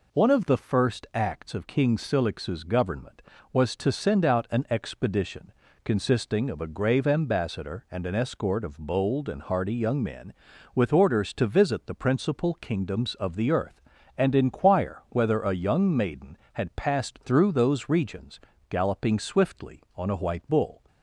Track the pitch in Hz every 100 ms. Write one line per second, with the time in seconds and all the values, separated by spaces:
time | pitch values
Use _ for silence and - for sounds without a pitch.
0 | _ 143 226 269 180 127 - 127 123 -
1 | - 117 104 78 - 98 - - 131 110
2 | - 139 117 - - 85 80 117 98 69
3 | - - - - _ 127 127 - 143 -
4 | 196 208 160 120 - 117 - 113 - -
5 | 120 98 90 - - _ _ _ - 104
6 | - 120 - 107 131 80 82 80 104 127
7 | 139 151 143 98 85 - 73 85 _ 90
8 | 90 101 131 - 101 101 85 73 78 92
9 | 98 139 135 71 - 92 95 120 110 143
10 | 98 64 - - - - - - 123 156
11 | 190 113 98 - 113 147 196 104 - 92
12 | 127 131 - 147 175 165 - 101 92 101
13 | 123 - 95 87 117 156 - _ _ _
14 | - - 135 135 131 - 190 185 87 -
15 | _ 120 113 107 98 95 92 143 196 139
16 | 98 71 64 - _ - 95 - 143 143
17 | - - - 131 208 143 123 139 - 165
18 | 120 - 69 - - _ _ 90 95 98
19 | 117 107 - 190 185 - - - _ -
20 | 92 95 87 87 - 151 98 - _ _